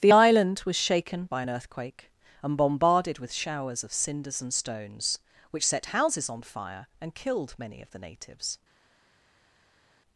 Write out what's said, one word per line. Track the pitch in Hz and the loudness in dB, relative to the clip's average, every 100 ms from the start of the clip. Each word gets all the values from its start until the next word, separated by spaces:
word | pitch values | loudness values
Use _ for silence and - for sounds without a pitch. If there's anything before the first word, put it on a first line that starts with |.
The | 202 | 10
island | 214 226 226 185 190 | 10 10 8 4 0
was | - 175 | -4 -2
shaken | - 180 - 175 | 2 0 0 -8
by | 180 127 | -6 -4
an | 123 | -4
earthquake | 123 - - 123 - - _ _ _ | -6 -8 -12 -12 -14 -20 _ _ _
and | 143 147 | -2 2
bombarded | 143 143 170 180 175 139 | 2 6 4 4 2 -8
with | 123 | -8
showers | - 170 151 131 120 | -8 -6 -6 -6 -8
of | 110 | -8
cinders | - - 147 143 - | -6 -4 -6 -6 -8
and | 127 | -4
stones, | - - 110 104 107 - - _ _ _ | -4 -4 -10 -10 -6 -4 -4 _ _ _
which | 156 | -2
set | - 147 - | 0 -2 -2
houses | 208 311 165 131 | 0 0 0 -6
on | 117 | -8
fire | - 107 95 95 - _ | -10 -10 -10 -12 -16 _
and | 160 | -14
killed | - 180 202 139 - | -10 -6 -4 -6 -10
many | 113 123 | -14 -14
of | - | -16
the | 92 | -16
natives. | 90 78 - - - - _ _ _ _ _ _ _ _ _ _ _ _ _ _ _ | -16 -16 -20 -12 -10 -10 _ _ _ _ _ _ _ _ _ _ _ _ _ _ _